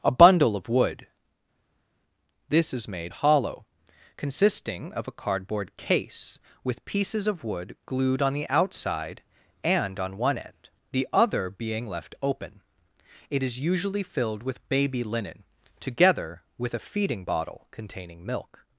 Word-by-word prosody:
A -, -, +4 dB
bundle 165 Hz, -, +9 dB
of 95 Hz, -, -7 dB
wood., 125 Hz, +2 st, +1 dB, 1.4 s
This 160 Hz, -1 st, +5 dB
is 120 Hz, -4 st, -2 dB
made 85 Hz, -3 st, -7 dB
hollow, 145 Hz, +1 st, +1 dB, 0.5 s
consisting 145 Hz, -, +4 dB
of -, -, -7 dB
a -, -, -10 dB
cardboard 95 Hz, +1 st, -4 dB
case -, -, 0 dB, 0.2 s
with 125 Hz, -1 st, -5 dB
pieces 200 Hz, +1 st, +2 dB
of 200 Hz, -7 st, -1 dB
wood 90 Hz, -5 st, -6 dB
glued 130 Hz, +1 st, 0 dB
on 135 Hz, 0 st, +2 dB
the 145 Hz, +1 st, -4 dB
outside -, -, 0 dB, 0.4 s
and 95 Hz, 0 st, +1 dB
on 95 Hz, 0 st, -5 dB
one -, -, +1 dB
end, -, -, -15 dB, 0.2 s
the 130 Hz, 0 st, -1 dB
other 205 Hz, -, +3 dB
being 110 Hz, +3 st, -6 dB
left -, -, -9 dB
open. -, -, -4 dB, 0.7 s
It 140 Hz, -1 st, -1 dB
is 125 Hz, -1 st, -1 dB
usually 190 Hz, +5 st, -1 dB
filled 120 Hz, -, -4 dB
with 130 Hz, 0 st, -7 dB
baby 135 Hz, -2 st, 0 dB
linen, 115 Hz, -1 st, -6 dB, 0.4 s
together 125 Hz, -, +2 dB, 0.2 s
with 120 Hz, -1 st, -5 dB
a 120 Hz, -, -3 dB
feeding 195 Hz, -, -3 dB
bottle 80 Hz, -2 st, -5 dB
containing 90 Hz, -6 st, -12 dB
milk. -, -, -8 dB
125 Hz, 140 wpm, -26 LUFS, 100-150 Hz, 1.4 s, bundle